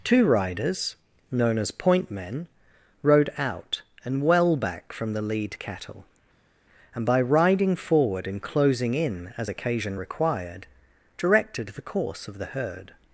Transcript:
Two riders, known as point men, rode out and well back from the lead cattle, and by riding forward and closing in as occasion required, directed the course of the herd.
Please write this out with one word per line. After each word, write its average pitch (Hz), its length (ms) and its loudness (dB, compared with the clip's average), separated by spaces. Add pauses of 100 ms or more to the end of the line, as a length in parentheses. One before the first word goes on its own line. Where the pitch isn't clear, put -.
Two 247 220 6
riders, 107 680 0 (360)
known 117 260 2
as 107 140 -2
point 185 380 2
men, 101 380 -8 (560)
rode 147 340 6
out 120 460 -6 (200)
and 135 200 -2
well 175 320 4
back 92 380 -6
from 110 200 -4
the 107 80 -2
lead 107 380 -4
cattle, - 460 -12 (880)
and 117 120 -2
by 127 140 4
riding 180 560 4
forward 117 500 2
and 98 160 -6
closing 127 520 2
in 104 440 -4
as 104 120 -4
occasion 104 520 -4
required, 95 720 -4 (500)
directed 180 520 0
the - 120 -12
course - 460 -6
of 101 100 -12
the 98 80 -4
herd. 95 480 -8 (200)